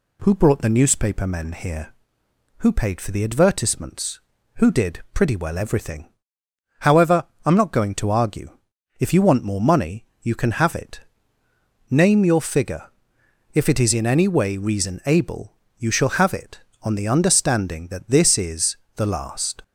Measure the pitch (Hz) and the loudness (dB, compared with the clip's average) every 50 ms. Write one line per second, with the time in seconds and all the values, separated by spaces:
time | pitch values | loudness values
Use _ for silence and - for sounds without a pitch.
0 | _ _ _ _ - 196 208 - 185 147 143 - - 113 113 120 139 139 - - | _ _ _ _ 0 0 4 6 4 4 4 4 0 0 2 2 2 2 2 0
1 | - 107 95 - 98 92 90 85 80 82 85 - - 92 80 78 82 - _ _ | 0 -2 -2 -4 -4 -4 -4 -6 -8 -10 -12 -10 -10 -8 -8 -8 -10 -12 _ _
2 | _ _ _ _ _ _ _ _ _ _ _ _ - 233 226 - - 101 90 - | _ _ _ _ _ _ _ _ _ _ _ _ 0 0 2 2 0 0 -4 -6
3 | - - 98 101 107 110 117 135 175 196 - - - - - - 78 - - - | -8 -6 -4 -4 -4 -2 2 4 4 4 4 0 -4 -4 -4 -6 -8 -14 -10 -10
4 | - - - - _ _ _ _ _ _ _ - - 240 175 135 101 87 82 - | -10 -10 -10 -14 _ _ _ _ _ _ _ 2 2 4 4 2 -2 -2 -6 -10
5 | - _ - - 202 147 113 87 85 80 82 90 107 110 - 107 - - 78 73 | -18 _ -2 0 0 0 0 -4 -4 -6 -4 -6 -4 -2 -4 -4 -4 -8 -14 -14
6 | - _ _ _ _ _ _ _ _ _ _ _ _ _ _ _ - 147 147 165 | -16 _ _ _ _ _ _ _ _ _ _ _ _ _ _ _ 2 4 6 6
7 | 170 156 180 170 - _ _ _ - 147 175 202 220 160 - 123 104 101 98 - | 6 4 2 0 0 _ _ _ 0 2 2 2 2 0 0 -2 -2 -2 -4 -4
8 | 107 104 104 113 120 110 - 78 64 - _ _ _ _ _ _ _ _ _ _ | -2 0 0 0 0 -2 -4 -12 -16 -16 _ _ _ _ _ _ _ _ _ _
9 | 135 - - 180 196 196 147 117 - 101 98 98 104 135 175 147 87 78 95 113 | -2 2 2 4 6 4 4 4 0 -4 -4 0 2 2 2 2 0 -4 -8 -12
10 | _ _ _ _ _ 117 113 - - 117 107 - 156 165 - - - - - - | _ _ _ _ _ -6 -4 -2 -2 -2 0 0 -2 -2 -2 -6 -14 -14 -18 -20
11 | - _ _ _ _ _ _ _ _ _ _ _ _ _ _ _ _ _ 127 143 | -20 _ _ _ _ _ _ _ _ _ _ _ _ _ _ _ _ _ 2 4
12 | 170 202 208 208 196 175 165 165 - - - 147 113 - 82 73 - _ _ _ | 4 4 4 4 4 4 2 0 0 0 -2 -2 -2 -2 -8 -10 -12 _ _ _
13 | _ _ _ _ _ _ _ _ _ _ _ 156 - - 139 117 123 110 113 117 | _ _ _ _ _ _ _ _ _ _ _ 0 0 2 2 2 2 0 0 0
14 | 110 117 127 151 185 202 175 151 104 98 98 98 98 110 107 101 98 98 90 90 | 0 0 2 2 2 2 0 0 -2 -2 -4 -4 -2 -2 -2 -2 -4 -6 -8 -8
15 | _ 139 151 175 - - - - 107 - _ _ _ _ _ _ 117 113 - - | _ 0 0 0 0 -2 -10 -12 -14 -16 _ _ _ _ _ _ -6 -4 0 0
16 | 143 127 - - 185 190 - - - _ - - _ _ _ _ - 110 107 101 | 0 0 2 0 0 0 -2 -8 -12 _ -20 -20 _ _ _ _ -6 -4 -4 -4
17 | 101 107 123 160 180 190 - - - 160 127 107 98 87 85 80 85 90 95 90 | -2 0 0 2 2 2 0 0 0 0 0 0 -2 -4 -8 -10 -10 -12 -12 -14
18 | - - 123 151 175 - - - 92 82 82 80 82 - - _ _ _ _ - | -4 2 2 4 4 4 0 0 -2 -6 -6 -4 -6 -6 -6 _ _ _ _ -4
19 | 110 101 95 76 67 - - - - - - - - _ | -2 -2 -2 -6 -8 -10 -10 -8 -8 -8 -8 -12 -18 _